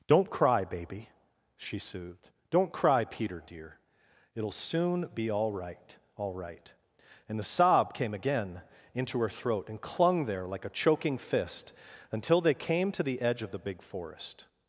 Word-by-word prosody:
"Don't 185 +7 +7
cry, 120 -6 +4
baby," 90 +4 -9 0.5
she - - -7
soothed. 90 -1 -10 0.2
"Don't 180 +1 +3
cry, 125 -5 +5
Peter, 90 -9 -6
dear. 80 -1 -16 0.5
It'll 110 -2 -4
soon 175 - 0
be 115 0 -2
all 110 +1 +1
right 90 -3 -10 0.2
all 100 -2 -4
right" 85 -2 -11 0.6
And 110 - -4
the 105 - -4
sob 180 - +5
came 115 -6 -3
again 105 -6 -2 0.3
into 125 0 -2
her 115 - +2
throat, 105 0 -3
and 110 -1 -10
clung 175 -2 +3
there 95 -5 -4
like 95 0 -7
a - - -6
choking 155 -3 +2
fist, - - -3 0.4
until 165 +11 +3
they 160 -4 +5
came 175 +8 0
to - - -1
the 130 -2 -3
edge 120 -1 +1
of 105 -3 -7
the - - -6
big 95 -1 -8
forest. - - -10
110 Hz, 165 wpm, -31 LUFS, 95-150 Hz, 0.6 s, Don't